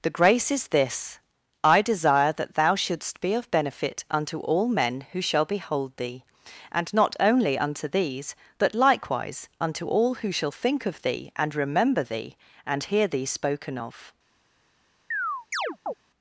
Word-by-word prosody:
The 165 - +1
grace 185 +9 +5
is 280 -3 -1
this: 135 -5 0 0.4
I 160 +6 +8
desire 155 -9 +4
that - - -6
thou 155 +3 +5
shouldst 180 -4 -3
be 190 +4 0
of 240 +1 -5
benefit 150 -5 -1
unto 155 0 -2
all 185 +8 +1
men 135 - 0
who 185 - -4
shall 155 -4 +2
behold 150 -9 -4
thee; 125 +1 -7 0.5
and 170 0 -2
not 215 0 +3
only 215 - +4
unto 145 +2 -3
these, 145 -5 -3 0.2
but - - +2
likewise 265 +2 +2
unto 165 0 -4
all 245 +3 +2
who 215 -6 -5
shall 150 -4 -1
think 245 - -1
of 185 - -5
thee 60 +3 -4
and 150 0 -1
remember 150 - +1
thee 115 -1 -8 0.3
and 140 0 -2
hear 210 +1 +2
thee 135 -7 -3
spoken 145 0 -3
of. 115 -1 -12
155 Hz, 150 wpm, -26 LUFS, 140-205 Hz, 0.5 s, I